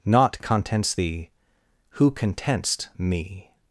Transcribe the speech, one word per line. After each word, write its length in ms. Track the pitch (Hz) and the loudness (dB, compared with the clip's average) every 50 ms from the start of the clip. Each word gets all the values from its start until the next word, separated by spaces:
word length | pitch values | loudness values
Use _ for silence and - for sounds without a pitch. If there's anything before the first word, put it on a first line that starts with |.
| _ | _
naught 340 | 101 110 123 135 120 - - | 4 6 6 6 4 0 -6
contents 540 | - - 113 104 104 - 113 104 104 - | -2 0 0 0 0 0 -2 -2 0 -2
thee, 380 | - - 90 82 82 82 82 _ _ _ _ _ _ _ _ _ _ _ _ _ | -2 -2 -2 -2 -4 -6 -10 _ _ _ _ _ _ _ _ _ _ _ _ _
who 200 | _ - 143 143 | _ 2 2 2
content'st 760 | 135 - 117 101 90 - - - 131 92 - - - - - - _ - | 4 0 -2 -2 -2 -2 -4 -2 -4 -2 -2 -4 -6 -6 -8 -16 _ -4
Me." 540 | 90 92 90 85 80 92 98 95 - _ _ _ _ _ | -2 -2 0 -2 -4 -8 -12 -16 -18 _ _ _ _ _